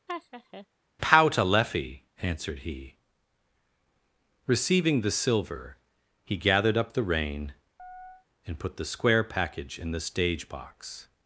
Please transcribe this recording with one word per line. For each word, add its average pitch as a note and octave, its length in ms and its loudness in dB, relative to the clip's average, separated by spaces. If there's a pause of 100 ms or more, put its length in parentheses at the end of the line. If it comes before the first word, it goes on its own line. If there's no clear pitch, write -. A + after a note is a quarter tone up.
(1000)
"Pout D#3+ 380 6
a G2+ 60 2
leffy," F2+ 580 0 (180)
answered D#2+ 400 -4
he. D#2+ 340 -10 (1500)
Receiving D#3 540 2
the G2+ 100 0
silver, D#2 680 -2 (480)
he G2 120 -4
gathered G2 400 4
up A#2 160 -2
the B2+ 100 0
rein, D2+ 520 -2 (920)
and E2 120 -10
put - 180 -8
the - 80 -8
square A2+ 400 2
package E2 540 -6
in E2 140 -4
the E2 80 -2
stage F2 480 -2
box. - 600 -16 (180)